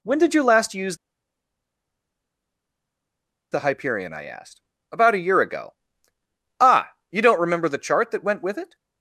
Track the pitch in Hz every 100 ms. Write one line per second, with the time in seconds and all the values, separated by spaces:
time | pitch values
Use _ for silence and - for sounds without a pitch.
0 | 202 294 320 311 254 226 214 196 190 180
1 | _ _ _ _ _ _ _ _ _ _
2 | _ _ _ _ _ _ _ _ _ _
3 | _ _ _ _ _ 147 143 135 139 107
4 | 90 78 71 - - - _ _ _ 170
5 | 226 202 170 185 98 71 57 _ _ _
6 | _ _ _ _ _ _ 254 175 - _
7 | _ 190 233 180 170 170 165 139 - 156
8 | 226 202 180 202 175 208 349 _ _ _